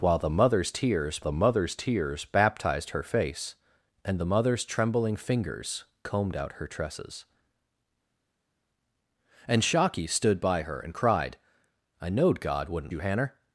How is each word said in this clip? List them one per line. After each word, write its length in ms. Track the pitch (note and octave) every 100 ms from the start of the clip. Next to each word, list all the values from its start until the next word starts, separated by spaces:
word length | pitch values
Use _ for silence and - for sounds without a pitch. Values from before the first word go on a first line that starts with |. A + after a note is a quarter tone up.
while 160 | F2 E2
the 120 | D#2
mother's 420 | D#2+ B2 G#2+ E2+
tears 480 | - B2+ F2+ D2 -
the 120 | D#2+
mother's 440 | D2 A2 A2 E2+
tears 500 | - - A2+ D2 D2
baptized 680 | - G2 G#2+ - F2 D2 -
her 120 | D#2
face, 520 | - A#2 D2+ - - - _ _ _ _
and 160 | - F#2
the 40 |
mother's 400 | E2+ G2+ B2 A#2+
trembling 520 | - - A2+ A#2+ A2+ G#2
fingers 680 | - B2 E2+ G#1 - - - _
combed 340 | - G2+ G2 C#2+
out 160 | -
her 140 | - D2+
tresses. 580 | - D2+ - - - - _ _ _ _ _ _ _ _ _ _ _ _ _ _ _ _ _ _ _ _ - -
And 140 | A#2
Shocky 440 | - E3 F3+ - E2
stood 340 | - A2+ F#2
by 220 | F#2+ F2
her 180 | D#2 C#2
and 120 | D2+
cried: 460 | - A#2+ G2 C2+ - _ _ _ _ _ _
"I 100 | F2
knowed 300 | G#2 F3 -
God 280 | D2+ C#2+ D2
wouldn't 260 | E2+ C#2+
you, 100 | D#2+
Hanner!" 360 | G2 G2+ C3+ _ _